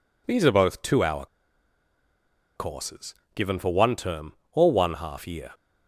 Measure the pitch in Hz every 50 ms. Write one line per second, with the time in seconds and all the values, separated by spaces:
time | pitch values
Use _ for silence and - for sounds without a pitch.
0 | _ _ _ _ _ - 240 247 180 135 98 98 95 90 - - - - 143 127
1 | 90 78 78 71 69 _ _ _ _ _ _ _ _ _ _ _ _ _ _ _
2 | _ _ _ _ _ _ _ _ _ _ _ - - 85 71 65 - - - -
3 | - - - _ _ _ _ - 104 92 98 90 - 92 85 92 110 123 117 -
4 | - 95 82 78 78 78 _ _ _ _ _ 151 170 175 131 95 90 85 80 73
5 | 82 78 69 - - 90 85 78 65 - - _ _ _ _ _ _